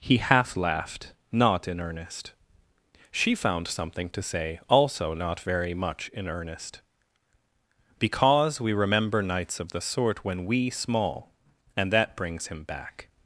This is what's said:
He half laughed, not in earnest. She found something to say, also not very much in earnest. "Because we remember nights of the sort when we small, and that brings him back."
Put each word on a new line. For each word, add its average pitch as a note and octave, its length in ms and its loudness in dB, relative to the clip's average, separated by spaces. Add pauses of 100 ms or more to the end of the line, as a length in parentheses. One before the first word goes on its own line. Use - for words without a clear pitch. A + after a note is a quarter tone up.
He B2+ 160 4
half B2+ 400 4
laughed, E2 560 -4 (180)
not A#2 360 4
in F2+ 120 -6
earnest. E2 540 -10 (760)
She - 240 0
found F2 320 0
something F2 420 -6
to - 120 -6
say, E2 460 -4
also C3 460 4
not E2+ 260 -4
very F2 340 -2
much F2+ 360 -6
in G2 180 -10
earnest. E2 540 -10 (1200)
"Because C#3+ 600 4
we A2+ 140 0
remember G#2 480 2
nights F2+ 380 -4
of E2+ 100 -8
the F2 100 -6
sort A#2 460 -2
when F2+ 200 -4
we B2 260 0
small, A2 600 -4 (460)
and G2 160 2
that A2 240 2
brings E2+ 300 -6
him D#2 160 -10
back." - 460 -12 (160)